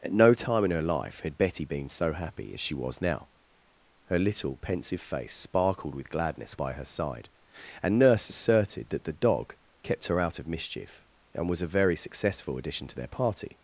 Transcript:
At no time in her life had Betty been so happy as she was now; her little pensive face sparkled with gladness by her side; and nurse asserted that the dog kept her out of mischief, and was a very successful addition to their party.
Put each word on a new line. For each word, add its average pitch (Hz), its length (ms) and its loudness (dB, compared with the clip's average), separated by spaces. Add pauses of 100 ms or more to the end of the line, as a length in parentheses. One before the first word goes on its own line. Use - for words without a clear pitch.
At 76 80 -4
no 113 220 10
time 113 320 2
in 90 60 2
her 82 100 0
life 78 380 -2
had 78 180 -6
Betty 92 260 0
been 71 240 -4
so 80 260 -2
happy 76 420 -8
as - 40 -10
she - 140 -4
was 64 300 -4
now; 85 240 -2 (760)
her 90 120 0
little 90 400 0
pensive 90 440 -4
face 62 340 -6
sparkled 92 580 0
with 67 160 -10
gladness 76 480 -4
by 67 160 -4
her 69 100 -10
side; 69 460 -6 (520)
and 101 160 2
nurse 123 320 8
asserted - 600 2
that - 160 -4
the 78 200 -2
dog 71 300 2 (280)
kept - 240 -4
her 87 120 2
out 85 200 0
of 67 80 -10
mischief, - 580 -8 (300)
and 87 160 -2
was 85 100 0
a 90 60 -2
very 92 280 4
successful - 600 -2
addition 67 300 -6
to - 80 -12
their 64 120 -8
party. - 460 -4 (100)